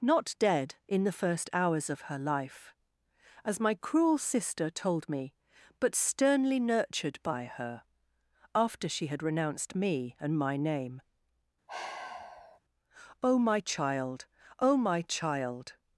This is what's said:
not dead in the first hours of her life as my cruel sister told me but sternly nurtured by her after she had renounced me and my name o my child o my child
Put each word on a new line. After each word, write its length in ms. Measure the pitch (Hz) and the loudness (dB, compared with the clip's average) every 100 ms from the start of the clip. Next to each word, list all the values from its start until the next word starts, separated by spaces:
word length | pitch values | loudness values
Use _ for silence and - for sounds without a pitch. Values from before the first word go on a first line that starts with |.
not 320 | 247 330 - - | 4 2 2 0
dead 360 | 214 160 135 - - | 4 4 0 -10 -2
in 160 | 196 | 2
the 80 | 196 | 2
first 360 | - 180 170 - | 0 0 0 -2
hours 340 | 175 180 156 143 | 0 2 2 -2
of 140 | 143 | -6
her 160 | - 143 | -6 -6
life 560 | 143 143 135 - - _ _ _ _ _ - - | -2 -2 -4 -12 -20 _ _ _ _ _ -20 -8
as 140 | - 202 | -6 0
my 160 | 220 | 0
cruel 420 | 220 - 320 330 302 | 0 0 4 4 4
sister 540 | - 247 - - 156 | 2 -2 -2 -4 -4
told 360 | - 190 165 - | -2 0 0 -2
me 280 | 143 131 _ _ - - _ | -6 -6 _ _ -20 -20 _
but 140 | 247 | 0
sternly 680 | - - - 269 277 262 262 | 0 -2 2 4 4 2 2
nurtured 600 | 233 226 - - 147 - | 2 2 0 -2 -4 -4
by 240 | - 123 | -4 -4
her 380 | 120 - 120 117 _ _ _ _ _ _ - | -6 -8 -8 -8 _ _ _ _ _ _ -2
after 340 | 220 226 - 170 | 0 0 -2 -6
she 180 | - 156 | -4 -4
had 140 | 143 | -2
renounced 540 | 156 156 156 143 - | 0 0 -2 -4 -6
me 400 | 185 196 147 123 - | -2 0 -2 -4 -6
and 180 | 147 156 | -2 0
my 200 | 135 139 | 0 0
name 460 | 156 147 127 131 _ _ _ _ _ _ _ - - - - - - - - - _ _ _ - - - | -2 -2 -6 -10 _ _ _ _ _ _ _ -12 -10 -10 -12 -14 -16 -20 -20 -20 _ _ _ -20 -20 -2
o 160 | 254 254 | 2 4
my 200 | 233 214 | 4 2
child 680 | - - 143 135 131 131 - _ - - | 0 -2 0 0 -2 -6 -14 _ -20 0
o 180 | 262 277 | 4 4
my 240 | 220 170 | 4 0
child 760 | 170 - 160 143 123 123 - - _ | -2 -4 -2 0 -2 -6 -12 -20 _